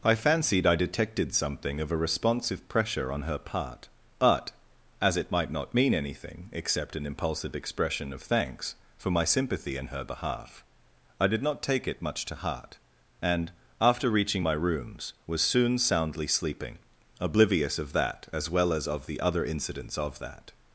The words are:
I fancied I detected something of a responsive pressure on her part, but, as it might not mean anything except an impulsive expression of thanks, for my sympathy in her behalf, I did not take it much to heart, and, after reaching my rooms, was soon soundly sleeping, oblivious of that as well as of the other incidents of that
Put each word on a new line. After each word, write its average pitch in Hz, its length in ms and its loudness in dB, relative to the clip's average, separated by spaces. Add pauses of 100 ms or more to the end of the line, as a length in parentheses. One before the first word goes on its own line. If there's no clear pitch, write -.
I 113 120 6
fancied 147 500 2
I 87 100 8
detected 90 600 0
something 71 440 -2
of 78 120 -4
a 82 60 0
responsive 110 680 0
pressure 78 440 0
on 71 120 -4
her 76 140 -2
part, - 520 -6 (280)
but, - 340 4 (480)
as 95 160 4
it 87 140 0
might 82 220 0
not 76 240 -6
mean 127 180 4
anything 73 580 -6
except - 440 -4
an 73 100 -4
impulsive 76 500 -4
expression 73 560 -4
of 65 120 -10
thanks, 76 520 -2 (220)
for - 140 -2
my 85 140 4
sympathy 104 520 0
in 67 100 -6
her 67 160 -6
behalf, 64 640 -8 (540)
I 95 80 4
did 107 160 2
not 147 180 -2
take 135 260 0
it 78 140 -6
much 78 240 -4
to 76 100 -8
heart, 71 440 -6 (420)
and, 87 300 2 (280)
after 120 300 4
reaching 101 340 2
my 82 120 2
rooms, 76 640 -2 (120)
was 82 140 -2
soon 123 380 2
soundly 78 500 0
sleeping, 71 520 -4 (380)
oblivious 90 600 4
of 73 160 -6
that 69 400 -2
as 78 160 -4
well 90 240 4
as 76 120 -2
of 76 200 -4
the 76 160 -6
other 85 240 2
incidents 69 520 -6
of 73 220 -4
that 62 320 -12 (220)